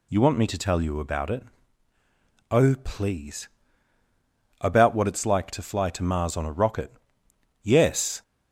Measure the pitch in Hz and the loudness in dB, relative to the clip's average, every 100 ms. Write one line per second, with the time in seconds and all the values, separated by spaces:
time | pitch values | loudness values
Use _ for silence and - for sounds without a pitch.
0 | _ 101 135 151 110 87 101 85 80 73 | _ 2 2 2 -2 -2 -2 0 -2 -4
1 | 73 73 71 123 - _ _ _ _ _ | -6 -6 -4 -6 -10 _ _ _ _ _
2 | _ _ _ _ _ 117 135 135 - - | _ _ _ _ _ 4 4 2 -6 -4
3 | 101 87 73 - - _ _ _ _ _ | -4 -4 -10 -14 -18 _ _ _ _ _
4 | _ _ _ _ _ _ 98 113 113 110 | _ _ _ _ _ _ 2 6 6 4
5 | 101 90 110 98 - - - 101 92 - | -2 -2 -2 -2 -2 -12 -6 -2 -2 -2
6 | 90 90 85 87 78 76 110 - - _ | -2 -2 -2 -4 -6 0 0 0 -10 _
7 | _ _ _ _ _ _ 104 139 123 - | _ _ _ _ _ _ 2 4 4 0
8 | - - _ _ _ | -8 -10 _ _ _